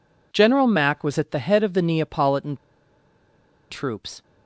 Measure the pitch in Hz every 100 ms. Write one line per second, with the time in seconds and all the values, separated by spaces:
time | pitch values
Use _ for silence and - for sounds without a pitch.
0 | _ _ _ - 220 269 254 185 143 147
1 | 151 147 147 151 120 214 208 180 170 160
2 | 151 - 139 139 147 139 _ _ _ _
3 | _ _ _ _ _ _ _ - 139 107
4 | - - _ _